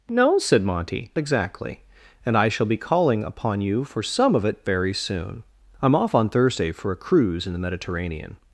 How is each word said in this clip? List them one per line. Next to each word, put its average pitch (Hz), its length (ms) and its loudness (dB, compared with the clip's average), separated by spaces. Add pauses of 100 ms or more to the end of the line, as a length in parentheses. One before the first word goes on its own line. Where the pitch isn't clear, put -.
"No," 254 300 4
said 110 240 2
Monty, 90 560 -4
"exactly. 117 640 -4 (420)
And 113 120 2
I 107 120 4
shall 107 180 0
be 107 100 0
calling 147 460 2
upon 101 380 -4
you 101 240 0
for 120 200 -6
some 254 320 2
of 101 100 2
it - 200 -2
very 95 280 0
soon. 98 500 -6 (400)
I'm 139 120 4
off 208 200 0
on 110 140 4
Thursday 123 420 2
for 95 200 -6
a 90 60 -4
cruise 98 500 0
in 92 60 -4
the 87 60 -4
Mediterranean." 87 760 -6 (160)